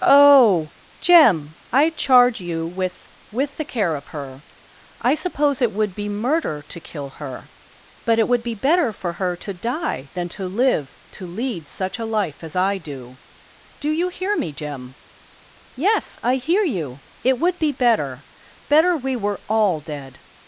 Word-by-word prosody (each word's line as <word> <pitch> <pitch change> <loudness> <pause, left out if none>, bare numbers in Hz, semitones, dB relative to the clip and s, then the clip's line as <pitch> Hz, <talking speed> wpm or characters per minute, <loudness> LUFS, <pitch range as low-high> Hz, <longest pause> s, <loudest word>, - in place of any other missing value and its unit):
"Oh! 255 - +7 0.3
Jem, 185 - +5
I 290 +6 +4
charge 250 -7 +4
you 165 -2 -3
with 185 +1 -5 0.2
with 270 +6 -3
the 310 - -3
care 210 - -1
of 145 -2 -6
her! 140 -2 -8 0.6
I 250 +3 +3
suppose 295 -5 0
it 235 -4 +2
would 210 -1 -1
be 205 +1 -4
murder 205 - -1
to - - -6
kill 145 -4 -8
her, 135 -4 -8 0.5
but 230 -1 +2
it 225 - +3
would 245 0 +2
be 230 -1 -4
better 280 - +2
for 180 -3 -4
her 180 0 -2
to 195 +3 -5
die 230 - -3
than 175 -1 -3
to 190 +2 -5
live 190 - 0
to 185 - -9
lead 185 - -4
such 190 - -5
a 225 - -3
life 205 -8 -2
as 160 - -10
I 195 +2 +2
do. 130 -7 -10 0.6
Do 300 - 0
you 335 +4 +1
hear 375 +3 -2
me, 160 - -2
Jem?" 140 -4 -7 0.8
"Yes! 390 - 0
I 250 +2 +2
hear 335 +11 +1
you. 160 - -3 0.2
It 260 0 +2
would 355 +6 0
be 305 -2 +1
better. 180 - +1 0.4
Better 320 +5 +5
we 265 -3 -2
were 205 -3 -2
all 210 -7 +2
dead." 140 -3 -9
210 Hz, 170 wpm, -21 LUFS, 165-265 Hz, 0.8 s, Oh